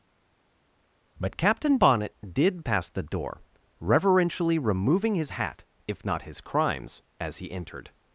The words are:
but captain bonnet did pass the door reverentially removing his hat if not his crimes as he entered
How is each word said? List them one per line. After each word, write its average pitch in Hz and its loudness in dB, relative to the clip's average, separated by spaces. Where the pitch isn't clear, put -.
but 90 -4
captain 254 2
bonnet 120 4
did 170 0
pass 101 0
the 92 -4
door 76 -6
reverentially 165 2
removing 139 2
his 160 -2
hat 92 -6
if - -6
not 90 -2
his - -12
crimes 80 -4
as 80 -6
he 92 -10
entered 82 -10